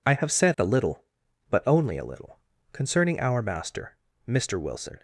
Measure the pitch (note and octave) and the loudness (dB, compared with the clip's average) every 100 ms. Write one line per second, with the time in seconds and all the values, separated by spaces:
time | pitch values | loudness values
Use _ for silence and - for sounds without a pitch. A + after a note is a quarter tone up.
0 | - C#3+ D#3 - F#3 D#3+ F2+ B2+ E2+ C#2+ | 2 0 0 2 2 4 2 2 2 -4
1 | _ _ _ _ _ G2+ - D#3+ C#3 D2 | _ _ _ _ _ 0 4 2 2 -4
2 | B1 C2 - - _ _ _ - C3+ F3 | -8 -12 -16 -20 _ _ _ -6 0 2
3 | F3 E3 B2+ B2 G#2+ E2+ - - - _ | 2 0 0 0 -2 -6 -6 -10 -10 _
4 | _ _ - B2+ - F#2+ D2 B1 - - | _ _ -2 -2 -2 -4 -4 -8 -12 -14